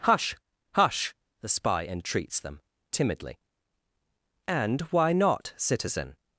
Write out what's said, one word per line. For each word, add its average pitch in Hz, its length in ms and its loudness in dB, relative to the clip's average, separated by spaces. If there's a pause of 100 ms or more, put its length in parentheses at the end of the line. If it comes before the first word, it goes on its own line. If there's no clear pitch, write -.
"Hush, - 340 2 (380)
hush!" - 400 2 (280)
the 107 80 -8
Spy 87 360 0
entreats 90 560 -4
them, 73 220 -12 (300)
timidly. 76 460 -2 (1080)
"And 135 340 0 (100)
why 170 220 4
not, 180 440 2
citizen?" 78 580 -4 (220)